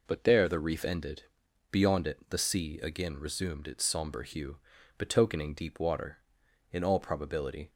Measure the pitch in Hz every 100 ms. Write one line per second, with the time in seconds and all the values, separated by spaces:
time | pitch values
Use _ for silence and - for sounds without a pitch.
0 | - 82 - 120 90 85 80 80 - 87
1 | 76 - - _ _ _ _ 98 98 95
2 | 78 69 - - - 98 80 78 82 82
3 | 87 69 76 - 92 76 73 - - 82
4 | 78 65 - 80 69 73 _ - - _
5 | - - 113 80 76 73 82 - 82 78
6 | - - _ _ _ _ _ 87 90 95
7 | - 76 76 80 69 71 71